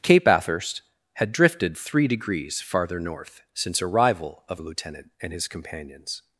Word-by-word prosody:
Cape 180 0 +8
Bathurst - - +2 0.3
had 110 -1 -1
drifted 165 - +4
three 150 - +1
degrees 120 -3 -3
farther 90 -1 -2
north 85 -3 -10
since 90 - -1
arrival 95 - +1
of - - -8
the 80 - -14
Lieutenant 80 0 -9 0.2
and - - -8
his - - -4
companions 70 -3 -10
90 Hz, 150 wpm, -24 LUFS, 80-125 Hz, 0.3 s, Cape